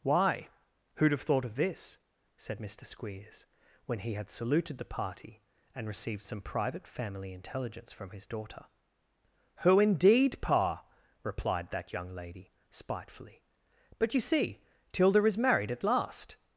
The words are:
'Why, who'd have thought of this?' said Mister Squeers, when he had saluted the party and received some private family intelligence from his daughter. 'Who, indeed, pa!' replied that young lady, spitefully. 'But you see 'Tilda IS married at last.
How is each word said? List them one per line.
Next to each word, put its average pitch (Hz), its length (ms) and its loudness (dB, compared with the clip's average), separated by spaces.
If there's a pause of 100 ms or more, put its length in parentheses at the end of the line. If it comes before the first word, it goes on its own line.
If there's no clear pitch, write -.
'Why, 147 460 2 (460)
who'd 151 160 4
have 143 100 -2
thought 131 240 2
of 110 100 -10
this?' - 440 -2 (360)
said - 240 -8
Mister - 280 -10
Squeers, - 600 -12 (380)
when 113 160 -4
he 107 140 -4
had 101 160 -6
saluted 135 480 0
the - 80 -8
party - 560 -8 (320)
and 117 120 -6
received 107 360 -4
some 107 180 -6
private 120 480 -4
family 98 460 -8
intelligence 110 580 -8
from 98 180 -12
his 98 160 -14
daughter. 107 400 -10 (920)
'Who, 190 200 6
indeed, 208 640 6
pa!' 98 460 0 (360)
replied 90 500 -2
that 90 200 -6
young 92 220 -6
lady, 90 360 -12 (200)
spitefully. - 760 -10 (540)
'But - 160 2
you 262 80 4
see 220 420 0 (280)
'Tilda 196 340 6
IS 202 120 4
married 160 340 2
at 120 120 -4
last. - 540 -2 (180)